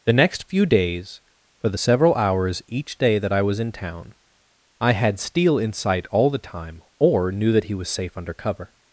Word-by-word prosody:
The 115 - +4
next 140 +8 +3
few 195 +2 +2
days, 90 - 0 0.4
for - - -1
the - - -6
several 155 +8 +4
hours 95 -3 -1
each 130 +5 -7
day 115 -5 +3
that 100 -1 -3
I 100 - +2
was 100 +1 -1
in 115 0 -4
town, 85 -3 -12 0.6
I 120 +1 +3
had 105 -2 0
Steele 170 - +2
in 110 -1 -3
sight 95 -2 -2
all 135 +8 +3
the 135 - -3
time 80 -1 -14 0.2
or 90 +1 +3
knew 110 +3 0
that 110 -1 +3
he 105 -1 -6
was 90 -2 -7
safe 90 -1 -4
under 90 - -9
cover. - - -7
100 Hz, 210 wpm, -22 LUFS, 95-120 Hz, 0.6 s, The